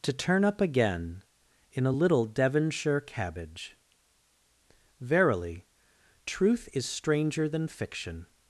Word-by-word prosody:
To 145 -4 0
turn 180 +9 +2
up 205 0 +1
again 100 - 0 0.5
in 130 - -2
a 130 - +3
little 140 -2 +3
Devonshire 145 +5 +1
cabbage! 85 - -9 1.3
Verily, 110 - +2 0.6
truth 225 +4 +1
is 135 -3 -2
stranger 155 +3 0
than 160 +1 -3
fiction. 85 - -9
140 Hz, 105 wpm, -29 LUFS, 100-160 Hz, 1.3 s, a